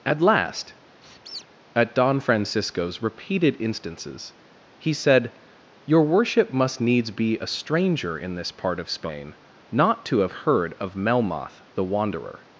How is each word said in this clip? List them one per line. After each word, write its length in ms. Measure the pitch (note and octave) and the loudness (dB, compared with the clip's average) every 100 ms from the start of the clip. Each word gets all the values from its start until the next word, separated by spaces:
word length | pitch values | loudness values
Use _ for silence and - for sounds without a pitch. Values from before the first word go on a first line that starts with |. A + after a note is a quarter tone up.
'At 160 | C3 D3 | -2 2
last, 520 | F3+ F#3 E2 - - - - - - - - - - - - A#2 | 4 4 0 -8 -14 -18 -20 -20 -20 -20 -20 -20 -20 -20 -4 0
at 180 | A#2 | 2
Don 260 | - B2+ C#3 | 2 2 2
Francisco's 840 | C3+ A2+ G2+ G#2+ - - F2 - | 2 0 2 -2 -2 -4 -4 -2
repeated 540 | A2 - - G3 D#3+ - | -6 -6 -6 0 2 0
instances, 760 | A2+ G#2+ E2+ E2 C#2+ C2 - - - - - - | -4 -4 -10 -12 -14 -14 -16 -20 -20 -20 -20 -6
he 140 | D#3+ | -4
said, 460 | D3 D3 C3 A#2 - - - - - | 0 4 4 4 -12 -20 -20 -20 -16
'Your 200 | - D#3+ | 2 4
worship 480 | D3+ F3+ A#3 A#3+ G3+ | 6 4 4 2 2
must 280 | C3 C3 - | 2 0 2
needs 300 | A#2+ B2 A2+ | 2 2 0
be 280 | G2+ A2+ A2 | -2 0 0
a 80 | - | -4
stranger 680 | - - D#3+ F#3+ D#3 F2 D#2 | -8 -2 0 0 0 -2 -6
in 180 | F2+ F2 | -6 -6
this 160 | E2+ | -8
part 260 | - F#2 E2+ | -4 -4 -4
of 100 | E2 | -6
Spain 460 | - E2+ D2 D2 - - - - | -8 -8 -8 -12 -18 -20 -20 -6
not 340 | A2+ F3+ - - | 0 2 0 0
to 140 | A#2 | 0
have 120 | F#2 | 0
heard 420 | - - A#2+ E2+ | 0 0 0 0
of 200 | - F#2+ | -6 -8
Melmoth 680 | F#2+ G#2 B2 G#2 D#2 B1+ - - | -2 2 2 0 -4 -8 -16 -12
the 100 | - | -6
wanderer.' 640 | F#2 G2+ G#2+ E2+ G1+ - - | -2 -2 -2 -4 -10 -16 -20